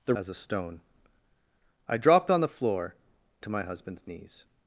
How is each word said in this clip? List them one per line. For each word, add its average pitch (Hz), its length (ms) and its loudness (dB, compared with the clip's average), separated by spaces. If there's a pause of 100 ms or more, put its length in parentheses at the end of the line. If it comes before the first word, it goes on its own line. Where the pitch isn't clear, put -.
The 123 100 4
as 98 140 -2
a 92 80 -8
stone. 87 460 -6 (1040)
I 117 100 -2
dropped 160 320 6
on 180 120 4
the 156 80 0
floor, 95 460 -2 (460)
to - 80 -12
my 104 140 -4
husband's 90 440 -12
knees. 87 380 -16 (220)